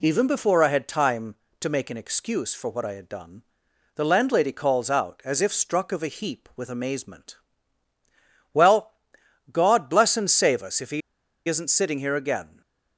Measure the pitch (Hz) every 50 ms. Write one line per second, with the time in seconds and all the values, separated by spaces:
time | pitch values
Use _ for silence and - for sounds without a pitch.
0 | - 156 151 190 254 262 294 - - 214 185 170 160 139 143 139 - - - 156
1 | 147 131 120 113 113 110 104 _ _ _ _ _ - 156 147 139 127 - 123 117
2 | 107 - - - - - 233 180 117 - - - - 120 104 120 117 107 101 98
3 | 90 _ 104 95 85 82 90 113 _ _ _ _ _ _ _ _ _ _ _ -
4 | 151 151 170 208 254 262 262 180 147 139 131 - 151 139 131 127 117 117 139 139
5 | 101 87 - - - 135 139 139 190 202 - - - - - 175 190 - 196 156
6 | 156 143 - - 214 190 120 _ _ - _ - 123 123 123 120 123 131 139 127
7 | - - 90 - _ - - _ _ _ _ _ _ _ _ _ _ _ _ _
8 | _ _ _ _ _ _ _ _ _ _ _ 147 165 185 214 214 - - _ _
9 | _ _ _ _ _ _ _ _ _ - - 165 170 196 233 226 151 127 151 202
10 | 226 214 - 233 208 180 - - 196 156 127 104 95 92 - - 135 - 143 151
11 | - _ _ _ _ _ _ _ _ 165 160 151 - - - - 196 156 151 139
12 | 135 139 143 147 135 143 127 98 82 78 82 _ _ _ _ _ _ _ _